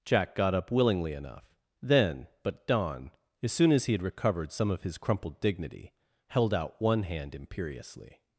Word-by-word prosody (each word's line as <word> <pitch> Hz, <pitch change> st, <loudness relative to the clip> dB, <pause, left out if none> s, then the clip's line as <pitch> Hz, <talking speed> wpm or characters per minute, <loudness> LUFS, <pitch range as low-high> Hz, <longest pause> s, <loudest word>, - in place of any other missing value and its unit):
Jack -, -, +2 dB
got 95 Hz, -1 st, +2 dB
up 95 Hz, -, -3 dB
willingly 105 Hz, -11 st, +3 dB
enough, 70 Hz, -3 st, -14 dB, 0.3 s
then. 105 Hz, -, +4 dB, 0.2 s
But -, -, -5 dB
Don, 65 Hz, +1 st, -1 dB, 0.3 s
as 120 Hz, -, -1 dB
soon 165 Hz, +5 st, +6 dB
as 135 Hz, -4 st, +4 dB
he -, -, 0 dB
had 105 Hz, -4 st, +1 dB
recovered 90 Hz, -, -2 dB
some 105 Hz, -3 st, 0 dB
of 95 Hz, -, -3 dB
his 85 Hz, -3 st, -6 dB
crumpled 90 Hz, -6 st, -3 dB
dignity, 90 Hz, -8 st, -4 dB, 0.3 s
held 115 Hz, -3 st, +2 dB
out 80 Hz, +1 st, -3 dB
one 110 Hz, -1 st, +2 dB
hand 80 Hz, -6 st, -7 dB
imperiously. 70 Hz, 0 st, -11 dB
95 Hz, 170 wpm, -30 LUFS, 80-110 Hz, 0.3 s, soon